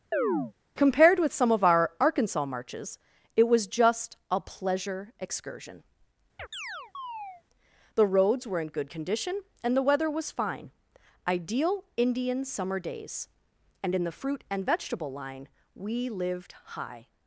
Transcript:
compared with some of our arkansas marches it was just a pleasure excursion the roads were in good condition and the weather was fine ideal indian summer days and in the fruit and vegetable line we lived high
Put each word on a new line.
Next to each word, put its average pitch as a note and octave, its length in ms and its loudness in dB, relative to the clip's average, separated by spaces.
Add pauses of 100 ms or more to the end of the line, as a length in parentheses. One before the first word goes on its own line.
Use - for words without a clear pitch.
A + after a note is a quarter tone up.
(760)
compared D#4 420 6
with D#4+ 140 0
some A#3+ 180 2
of G#3 120 4
our E3+ 260 6 (100)
arkansas A#3 460 2
marches C3 540 -10 (360)
it A3+ 120 8
was A#3 180 4
just A3+ 500 2 (160)
a F#3+ 80 2
pleasure F#3+ 800 -4
excursion - 640 -10 (2250)
the G#3+ 100 4
roads G3 400 2
were F3+ 140 -2
in D#3+ 80 -6
good C#3+ 220 -6
condition G#3 520 -4 (200)
and B3 160 0
the C4+ 60 2
weather C#4 260 2
was D#4 220 -4
fine G3 400 -6 (560)
ideal A3+ 560 0 (140)
indian B3 480 0
summer F#3+ 340 -4
days - 480 -8 (560)
and F3+ 100 0
in F3+ 120 0
the E3+ 100 -4
fruit C#4 340 -4
and G3 160 -4
vegetable F3+ 460 -2
line C3+ 380 -10 (260)
we A#3 340 -4
lived F3+ 460 -4 (200)
high A#2+ 340 -10 (180)